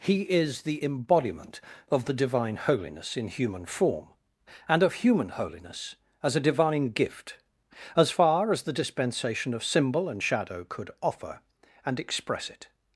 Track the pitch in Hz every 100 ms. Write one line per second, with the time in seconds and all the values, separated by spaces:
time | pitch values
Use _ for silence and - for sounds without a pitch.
0 | - 196 196 180 156 127 156 151 143 139
1 | 117 175 120 82 - - - - _ 135
2 | 123 131 131 127 113 107 - 127 80 78
3 | - 127 107 - 120 92 87 - 175 78
4 | - _ _ _ _ - - 160 180 -
5 | 240 214 95 - 92 82 85 - - -
6 | _ _ 139 143 139 135 160 151 131 107
7 | 127 - - - _ _ _ - - -
8 | 156 - 170 165 220 180 - 143 151 -
9 | 123 - 123 110 131 117 - 170 135 147
10 | 185 101 - 117 98 90 87 - 98 -
11 | 165 - 80 - _ _ _ _ - 127
12 | - - - 110 - - - _ _